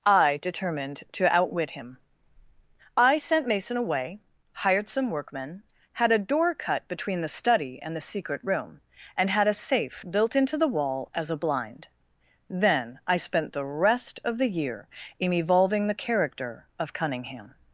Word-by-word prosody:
"I 190 -8 +6
determined 160 -5 -5
to 185 -2 +2
outwit 175 -3 +2
him. 125 0 -14 1.0
I 255 +5 +7
sent 315 -1 +2
Mason 220 +1 0
away, 210 - -3 0.3
hired 195 +2 +1
some 255 +2 -1
workmen, 145 +4 -8 0.3
had 235 -1 +2
a 225 - +6
door 310 - +1
cut - - -4
between 180 0 -4
the 160 - -3
study 150 - +2
and 160 - -7
the 160 - -5
secret 155 -4 -1
room 190 -6 -4 0.4
and 185 +1 +2
had 205 +1 +3
a 210 - +5
safe 250 +5 +2
built 220 +7 +1
into 270 +2 +2
the 315 -3 +2
wall 135 - -3
as 165 -1 -3
a 165 - -1
blind. 150 -2 -4 0.6
Then 135 - +1
I 180 0 +3
spent 165 -2 +1
the 140 -1 -5
rest 200 - +1
of 235 -1 -2
the 265 0 +2
year 140 - -5 0.3
in 180 -1 0
evolving 185 +5 +3
the 210 - -2
character 135 - -3
of 160 -3 -5
Cunningham. 125 -7 -6
180 Hz, 160 wpm, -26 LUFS, 145-215 Hz, 1.0 s, I